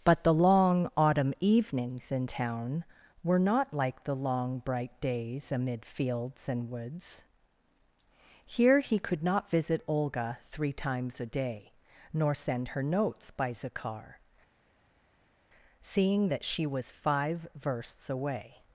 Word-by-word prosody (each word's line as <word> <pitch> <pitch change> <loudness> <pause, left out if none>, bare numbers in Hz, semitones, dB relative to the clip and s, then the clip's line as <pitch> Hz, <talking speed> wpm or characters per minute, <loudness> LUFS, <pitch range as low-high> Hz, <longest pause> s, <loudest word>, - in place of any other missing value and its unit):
But 170 -3 +6
the 165 - +7
long 180 +1 +6
autumn 150 -3 +5
evenings 140 - +2
in 130 -1 0
town 125 +6 -4 0.4
were 180 +2 +4
not 220 - +3
like 135 -3 -2
the 140 - -1
long, 130 -1 -2
bright 125 -1 -4
days 125 0 -3
amid 125 -3 -2
fields 125 -1 -4
and 120 -2 -3
woods. 125 +8 -6 1.2
Here 255 +3 +6
he 245 -6 +1
could 180 -5 -3
not 185 +3 +1
visit 165 -1 +1
Olga 130 -6 -1
three 145 -2 -3
times 125 -2 -4
a 120 - -5
day, 120 -4 -5 0.4
nor 155 -2 +2
send 125 -3 -1
her 135 - -3
notes 190 +9 0
by 130 -3 -2
Zakhar, 110 -2 -7 1.6
seeing 200 +1 +3
that - - -2
she 160 - +1
was 135 -4 -4
five 150 +3 -1
versts 135 -3 -6
away. 135 0 -5
140 Hz, 130 wpm, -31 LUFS, 125-170 Hz, 1.6 s, the